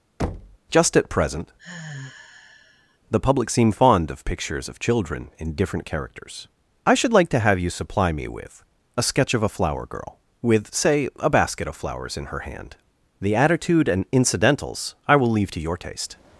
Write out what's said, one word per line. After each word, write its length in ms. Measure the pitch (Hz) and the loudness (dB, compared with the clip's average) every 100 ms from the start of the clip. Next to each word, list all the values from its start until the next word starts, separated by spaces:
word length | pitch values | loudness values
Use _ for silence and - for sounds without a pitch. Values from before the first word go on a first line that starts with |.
| _ _ - - - - _ | _ _ -6 -6 -18 -20 _
Just 240 | 160 170 | 2 4
at 140 | 160 - | 2 2
present, 420 | - 76 76 - _ - 170 156 139 135 - - - - - _ _ _ _ _ | -2 -2 -4 -10 _ -18 -16 -14 -12 -14 -18 -20 -20 -20 -20 _ _ _ _ _
the 100 | 110 | 0
public 300 | 127 135 113 | 2 0 0
seem 220 | - 113 | 2 2
fond 400 | - 131 98 78 | 6 6 6 2
of 160 | 67 | -6
pictures 420 | - 90 - 73 - | -6 -6 -6 -6 -8
of 140 | - | -6
children 500 | - 120 82 67 67 _ | -2 0 -2 -8 -10 _
in 140 | 80 | -8
different 320 | 76 92 87 | -2 -2 -2
characters. 640 | - 78 64 - - - - _ _ _ | -6 -8 -8 -14 -18 -18 -20 _ _ _
I 100 | - | 0
should 180 | 262 262 | 2 4
like 160 | 226 175 | 4 4
to 100 | 131 | 2
have 200 | 110 95 | 2 2
you 100 | 87 | 0
supply 420 | - 85 - 90 | -4 -4 0 0
me 160 | 76 58 | 0 -6
with 380 | 55 50 - _ _ _ - | -10 -14 -20 _ _ _ -4
a 60 | |
sketch 300 | - - 135 | -2 0 0
of 100 | 120 | 0
a 60 | 104 | -2
flower 380 | - 85 69 60 | 0 -2 -2 -8
girl, 320 | 55 - - _ _ | -12 -12 -20 _ _
with, 300 | 120 110 104 | 2 2 2
say, 340 | - 170 147 131 - | -2 2 2 -2 -2
a 80 | 147 | 2
basket 400 | 139 82 - 78 | 2 2 -2 -10
of 80 | - | -8
flowers 400 | 73 64 64 - | -10 -8 -10 -10
in 80 | 67 | -8
her 140 | 73 | -10
hand. 340 | - - - - _ _ _ _ | -10 -14 -16 -20 _ _ _ _
The 160 | 113 107 | 0 2
attitude 500 | 151 170 - 165 135 | 2 2 2 2 2
and 180 | 92 95 | 0 2
incidentals 840 | 131 127 98 113 147 - - - - - | 2 2 2 2 2 -4 -8 -10 -10 2
I 80 | |
will 160 | 147 117 | 2 4
leave 200 | 110 98 | 2 0
to 100 | - | -4
your 160 | 78 90 | -6 -6
taste. 400 | - - - - _ | -10 -12 -12 -14 _